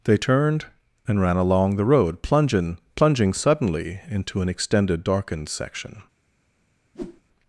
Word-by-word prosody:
They 105 -3 +5
turned 150 +6 +1 0.4
and 105 -5 +1
ran 90 -1 +2
along 95 +2 +2
the 100 0 -1
road, 115 - +3
plunging 100 - +1 0.2
plunging 135 -11 +3
suddenly 90 - -1
into 100 -1 -5
an 90 - -2
extended 90 -2 -1
darkened 95 -6 -3
section. - - -9
100 Hz, 120 wpm, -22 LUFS, 90-125 Hz, 0.4 s, They